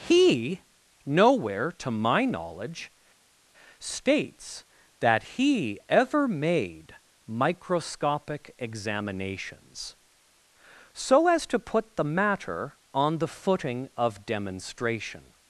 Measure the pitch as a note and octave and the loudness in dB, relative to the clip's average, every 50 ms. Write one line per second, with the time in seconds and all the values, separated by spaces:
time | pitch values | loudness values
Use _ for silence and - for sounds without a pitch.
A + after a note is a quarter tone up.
0 | - - E4+ F4+ F#4 F4+ D#3+ A#2+ A2+ C3+ F#3+ - _ _ _ _ _ _ _ _ | 4 4 6 6 8 6 4 2 -2 -4 -6 -8 _ _ _ _ _ _ _ _
1 | _ C#3 C#3+ E3+ G#3 B3 C#4+ A#3 C3 G#2 G2 G2 B2 E3 - - - C3 A2+ G#2+ | _ 0 4 6 8 6 6 4 0 -4 -2 -2 -4 -4 -6 -6 -4 -4 -2 0
2 | A2 A2+ C3+ G3 C4 C4 C#3 F2 E2 E2 E2 F2 G#2+ C#3+ E3 - - - _ _ | 2 2 2 2 2 0 -4 -6 -8 -10 -10 -10 -12 -12 -12 -14 -16 -18 _ _
3 | _ _ _ _ _ _ _ _ _ _ _ - - - - _ - - - - | _ _ _ _ _ _ _ _ _ _ _ -20 -20 -20 -20 _ -12 -12 -12 -4
4 | - B3 D4 C4+ D#3 - - _ - - - - - _ _ _ _ _ _ _ | 0 2 2 2 0 -4 -10 _ -20 -18 -18 -18 -18 _ _ _ _ _ _ _
5 | - A#2 A2+ A2 - - - - C4 C#4+ C#4+ A3 D3 G#2+ G2+ - _ - D3 G3+ | 2 4 4 4 0 -6 -4 0 2 2 2 2 0 -4 -6 -8 _ 4 4 4
6 | C4 B3+ - D4+ C#4+ B3+ G3 C#3 D3 E3 F3 D#3 G#2 F2 D#2+ D#2+ D#2+ - - - | 4 4 0 0 0 0 -2 -2 0 0 0 0 -2 -4 -8 -16 -20 -20 -20 -20
7 | _ _ _ _ _ - A2 A#2 C3 D#3+ F3+ - - - F3+ E3+ D3 - - - | _ _ _ _ _ -8 -2 0 0 0 0 -4 -4 -4 -2 -2 -2 -6 -8 -2
8 | - D3 D3 D3 _ - D3+ C#3+ - - - - B2+ A2+ A2+ G#2+ G2 A2 G#2 G#2 | -2 -2 -2 -2 _ -10 -12 -12 -12 -20 -12 -10 -10 -8 -8 -6 -6 -4 -4 -2
9 | G#2 G2+ G2 F#2+ F#2+ F#2+ G2 F#2 - - - - _ - - - - - - _ | -4 -4 -6 -4 -6 -6 -6 -8 -10 -12 -14 -18 _ -20 -16 -14 -14 -14 -16 _
10 | _ _ _ _ _ _ _ _ _ _ _ _ - - - - - - _ - | _ _ _ _ _ _ _ _ _ _ _ _ -20 -20 -20 -20 -20 -20 _ -12
11 | - - C4 D4 E4 F4 E4+ D#4+ - - - G#3 - - - A3 A3 - _ - | 2 6 6 6 8 6 2 2 0 -2 -4 -4 -4 0 -2 -2 -2 -2 _ -4
12 | D3+ D3 D#3 F3+ G3+ G#3 G3 F#3 - - E2+ E2 A2 C#3+ - _ _ _ - C3+ | -4 0 0 0 2 0 0 -2 -4 -8 -6 -6 -6 -8 -10 _ _ _ -2 0
13 | C#3+ D3+ E3 D3+ D#3+ D3+ - - - G3 F#3 - - C#3 A#2+ B2 C3+ C3+ _ - | 0 0 0 -2 -4 -6 -6 -4 -2 0 0 0 -2 -6 -6 -6 -8 -10 _ -2
14 | A#2+ A#2+ G#2 G2 - - A2 G#2 G2+ G2 F#2 F#2+ - - - - B2+ A#2 A2+ G#2+ | -2 -2 -2 -4 -6 -4 -4 -4 -4 -6 -8 -8 -10 -12 -8 -4 -2 -2 -2 -4
15 | - - - F2+ - - _ _ _ | -6 -12 -14 -16 -20 -20 _ _ _